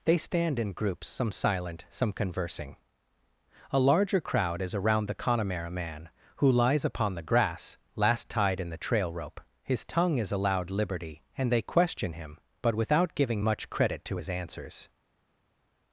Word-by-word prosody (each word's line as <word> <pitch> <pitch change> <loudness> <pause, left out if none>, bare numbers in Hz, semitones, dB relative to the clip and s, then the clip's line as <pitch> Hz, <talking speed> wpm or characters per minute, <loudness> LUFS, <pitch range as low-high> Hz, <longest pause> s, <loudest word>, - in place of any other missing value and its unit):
They 165 +2 +6
stand 170 -3 +1
in 105 -4 -1
groups 100 -1 -3
some 120 -4 0
silent, 90 -3 -1
some 125 -5 0
conversing. 90 -4 -3 0.9
A 135 - +2
larger 180 +9 +5
crowd 95 - -1
is 95 -2 -3
around 110 +1 +2
the 105 - -4
Connemara 100 -8 -1
man; 85 -2 -7 0.3
who 140 -2 +6
lies 125 +4 +4
upon 105 -4 0
the 85 - -6
grass, 80 - +1 0.2
last 115 +3 +3
tied 100 -4 +1
in 90 -2 -4
the 80 -1 -9
trail 95 -8 +1
rope. 80 -4 -9 0.2
His 130 -2 0
tongue 170 -3 +2
is 110 -5 -1
allowed 95 -2 0
liberty; 90 -6 -3 0.2
and 130 -2 0
they 120 -1 +4
question 170 - +1
him, 80 -1 -12 0.2
but 115 -1 +3
without 150 +11 +2
giving 115 -7 0
much 110 -1 0
credit - - 0
to - - -3
his - - -5
answers. 90 -1 -5
105 Hz, 165 wpm, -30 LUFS, 90-125 Hz, 0.9 s, They